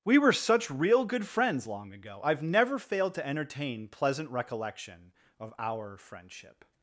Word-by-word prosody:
"We 235 +9 +7
were 275 -5 +7
such 230 - +3
real 180 - +4
good 235 -2 -3
friends 160 - 0
long 100 -2 -10
ago 100 0 -16
I've 150 0 +1
never 225 - +3
failed 190 -5 -2
to 165 - -5
entertain 140 -6 -6
pleasant 145 +6 -2
recollection 110 -8 -8 0.3
of 110 +1 -14
our 110 -3 -6
friendship. 90 -1 -19
140 Hz, 160 wpm, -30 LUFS, -, 0.3 s, We